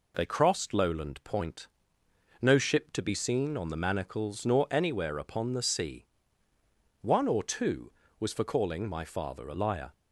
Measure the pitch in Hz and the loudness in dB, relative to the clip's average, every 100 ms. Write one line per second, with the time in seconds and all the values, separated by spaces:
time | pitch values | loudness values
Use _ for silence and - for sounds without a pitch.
0 | _ - 87 - 160 196 - 101 90 80 | _ -4 -4 4 4 4 0 2 2 2
1 | 76 67 - 104 82 - - _ _ _ | -4 -8 -4 -2 -2 -8 -20 _ _ _
2 | _ _ _ _ 123 139 - 147 - - | _ _ _ _ 6 6 6 0 0 -4
3 | 95 98 - 123 143 143 82 80 90 98 | -2 -2 0 0 0 -2 -4 -2 0 0
4 | 92 110 107 104 120 127 - 139 175 110 | -2 -4 -4 -2 2 4 4 0 0 0
5 | 80 73 76 110 117 123 123 - 80 62 | -2 -2 -4 -4 -2 -2 -2 -2 -4 -6
6 | _ _ _ _ _ _ _ _ _ _ | _ _ _ _ _ _ _ _ _ _
7 | 101 190 277 110 - - 226 71 60 _ | 2 2 4 0 0 -2 0 -2 -8 _
8 | _ _ 110 - 113 139 95 82 107 82 | _ _ -4 -2 0 0 0 -2 -4 -4
9 | 80 92 73 64 64 80 107 90 65 _ | -6 -4 -6 -8 -8 -2 -2 -2 -6 _
10 | _ | _